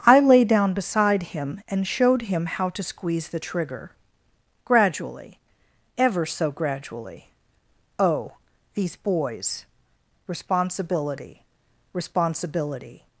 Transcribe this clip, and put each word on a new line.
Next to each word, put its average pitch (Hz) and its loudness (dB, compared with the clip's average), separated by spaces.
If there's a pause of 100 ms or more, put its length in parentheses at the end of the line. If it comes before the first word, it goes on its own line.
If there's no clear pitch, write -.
I 254 10
lay 262 8
down 202 2
beside 202 0
him 147 -6
and 190 -2
showed 247 2
him 175 -2
how 185 -4
to 180 -10
squeeze 170 -6
the 170 -6
trigger, 151 -6 (760)
gradually, 175 2 (580)
ever 202 2
so 156 -4
gradually. 135 -8 (720)
Oh! 156 0 (360)
these 190 -4
boys! 135 -4 (600)
Responsibility. 165 -4 (500)
Responsibility. 156 -4 (160)